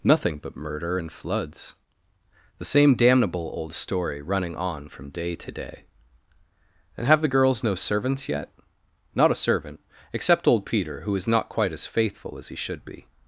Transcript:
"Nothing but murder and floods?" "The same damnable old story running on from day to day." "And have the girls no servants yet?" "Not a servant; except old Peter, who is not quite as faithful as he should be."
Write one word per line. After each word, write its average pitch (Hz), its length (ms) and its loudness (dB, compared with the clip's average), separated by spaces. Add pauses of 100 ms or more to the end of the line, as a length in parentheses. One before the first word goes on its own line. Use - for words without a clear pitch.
"Nothing 107 360 2
but - 160 -12
murder 78 420 -4
and 82 160 -4
floods?" 85 640 -6 (800)
"The - 80 -6
same 143 300 6
damnable 104 580 4
old 80 200 -4
story 82 480 -2
running 87 340 -2
on 80 320 -4
from 71 220 -12
day 85 260 -4
to - 160 -12
day." 65 320 -10 (1120)
"And 117 80 -4
have 151 160 6
the 156 60 2
girls 131 360 4
no 104 120 2
servants 123 540 -2
yet?" 73 240 -4 (600)
"Not 143 180 4
a 120 40 2
servant; 76 460 -2 (320)
except 170 340 2
old 113 180 4
Peter, 78 360 -2
who 101 140 -2
is 92 120 -2
not 113 220 2
quite 101 240 0
as - 120 -6
faithful 107 520 -4
as 69 100 -12
he 80 80 -10
should 80 300 -8
be." - 240 -14 (180)